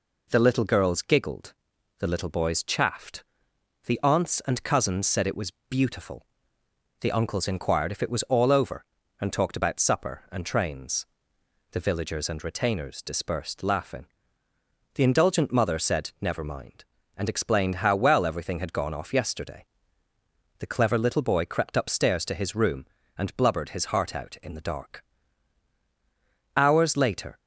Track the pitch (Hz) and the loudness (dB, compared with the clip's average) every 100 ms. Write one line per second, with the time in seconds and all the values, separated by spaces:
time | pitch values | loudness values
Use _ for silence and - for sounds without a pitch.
0 | _ _ _ 120 120 120 104 107 95 87 | _ _ _ 4 6 4 2 4 2 0
1 | - 143 - 53 - _ _ _ _ _ | 2 2 2 -8 -14 _ _ _ _ _
2 | 90 87 85 85 82 85 - - 127 - | -2 -2 -2 0 0 -2 -4 0 0 -2
3 | - - _ _ _ _ _ _ - 120 | -16 -18 _ _ _ _ _ _ -4 0
4 | 139 160 175 - - 127 - 139 127 92 | 4 2 0 -4 -2 -4 2 2 2 0
5 | 98 - 92 - 110 _ _ 131 131 - | 0 0 0 -2 -8 _ _ 0 0 -2
6 | - 60 _ _ _ _ _ _ _ _ | -12 -14 _ _ _ _ _ _ _ _
7 | 120 110 113 101 92 92 - 82 80 101 | -2 0 0 -2 -2 -2 0 2 0 -4
8 | - 117 - 123 127 139 127 - _ _ | -4 -4 0 2 4 4 2 -6 _ _
9 | _ _ 101 - 92 - 85 - - 117 | _ _ -4 0 -2 0 -2 0 0 0
10 | 65 65 _ 92 85 120 87 67 65 - | -4 -12 _ -10 -2 -2 -2 -6 -8 -8
11 | - _ _ _ _ _ _ 92 92 82 | -8 _ _ _ _ _ _ -4 -2 -2
12 | 82 80 76 80 82 - 120 98 69 - | -4 -6 -6 -6 -8 -2 -2 -2 -6 -12
13 | - 71 - 80 - - 95 95 - 69 | -8 -8 -4 -6 -6 -6 -2 -2 -4 -14
14 | - _ _ _ _ _ _ _ _ - | -16 _ _ _ _ _ _ _ _ 2
15 | 131 131 180 180 143 123 101 80 - 82 | 4 6 4 2 2 2 2 0 0 -2
16 | - _ 98 82 76 69 57 - - _ | -2 _ -4 -4 -6 -8 -12 -20 -20 _
17 | _ - 98 - - 107 95 90 107 101 | _ -4 -4 -2 2 2 2 2 2 4
18 | 131 147 85 82 85 87 85 - 76 76 | 6 4 2 -2 -4 -4 -4 -4 -4 -6
19 | - 131 117 - - - _ _ _ _ | 0 0 0 -6 -10 -12 _ _ _ _
20 | _ _ _ _ _ _ - - 110 117 | _ _ _ _ _ _ -8 0 2 2
21 | 120 151 123 90 87 - 107 - - - | 2 0 2 0 0 -4 -2 -2 -4 0
22 | 127 90 - 82 98 107 107 67 - _ | 0 0 -2 -4 -4 2 0 0 -10 _
23 | _ - 95 - 123 90 76 92 - 101 | _ -6 -4 2 2 2 -6 -6 -2 -2
24 | 90 71 60 - 90 78 85 73 - - | -2 -6 -10 -14 -12 -8 -6 -6 -8 -20
25 | _ _ _ _ _ _ _ _ _ _ | _ _ _ _ _ _ _ _ _ _
26 | _ _ _ _ _ 135 143 156 165 143 | _ _ _ _ _ 2 6 6 4 2
27 | 127 95 69 - | 2 0 -10 -16